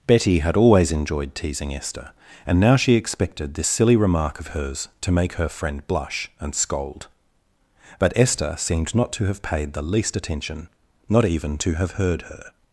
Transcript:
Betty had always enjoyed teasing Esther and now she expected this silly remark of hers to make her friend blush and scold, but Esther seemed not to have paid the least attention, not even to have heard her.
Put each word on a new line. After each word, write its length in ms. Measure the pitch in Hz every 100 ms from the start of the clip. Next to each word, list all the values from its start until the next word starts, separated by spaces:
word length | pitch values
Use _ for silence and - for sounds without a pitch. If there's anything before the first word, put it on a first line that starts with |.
| -
Betty 320 | 117 - 87
had 180 | 80 87
always 340 | 117 98 82
enjoyed 440 | 80 73 76 69
teasing 380 | - 82 69 71
Esther 380 | 69 - - - _ - -
and 140 | - 87
now 160 | 107
she 200 | 131 -
expected 580 | 117 - - 90 - 73
this 140 | 80
silly 320 | - - 113 117
remark 420 | 101 82 76 -
of 100 | 76
hers 400 | 78 69 67 - _
to 100 | -
make 220 | 87 87
her 160 | - 80
friend 380 | - 80 73 -
blush 440 | 85 69 - - _
and 160 | 76
scold, 520 | - - 71 69 - - _ _ _ _ _ _ _ - -
but 140 | 92
Esther 400 | 110 123 - 76 80
seemed 380 | - 82 80
not 160 | 110 123
to 120 | -
have 180 | 98 101
paid 300 | - 80 73
the 80 | 71
least 340 | 78 110 101
attention, 540 | 101 - 76 - 78 78 _ _ _ _
not 160 | 110
even 320 | 104 80 73 73
to 140 | 92
have 200 | 80 92
heard 300 | - 92 82
her. 280 | - - - _ _